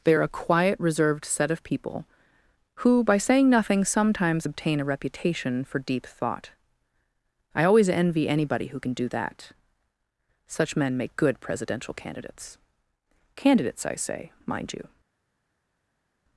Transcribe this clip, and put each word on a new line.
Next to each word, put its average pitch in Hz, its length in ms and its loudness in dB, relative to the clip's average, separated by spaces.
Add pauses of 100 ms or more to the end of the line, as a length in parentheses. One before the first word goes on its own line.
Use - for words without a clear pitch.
They 160 100 6
are 156 100 4
a 156 60 0
quiet, 180 500 0
reserved 156 460 2
set 147 260 -2
of 165 120 -2
people, - 420 -6 (720)
who, 247 260 4
by 208 140 4
saying 262 320 4
nothing, 202 340 4
sometimes 185 640 0
obtain 151 340 -2
a 139 60 -2
reputation 139 800 -4
for - 140 -6
deep 135 260 -4
thought. - 460 -8 (1040)
I 151 100 2
always 202 240 6
envy 170 400 2
anybody 147 380 0
who 131 140 -10
can 127 120 -4
do 120 160 -4
that. - 440 -8 (920)
Such - 300 -4
men 131 200 0
make 120 200 -6
good 139 240 0
presidential - 540 -8
candidates. - 640 -14 (760)
Candidates, 226 520 2
I - 80 -4
say, - 380 -8 (140)
mind - 260 -6
you. - 220 -14 (1400)